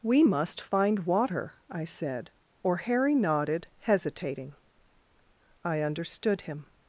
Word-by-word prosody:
"We 250 +7 +6
must 165 - +3
find 195 -1 +2
water," 200 +9 +1 0.2
I 165 -4 -5
said, 140 -7 -5 0.3
or 180 -1 +2
Harry 245 +8 +2
nodded, 155 - +1
hesitating. 145 - -1 1.1
I 160 -3 -1
understood 170 +6 -1
him. 150 -2 -10
170 Hz, 115 wpm, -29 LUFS, 150-210 Hz, 1.1 s, We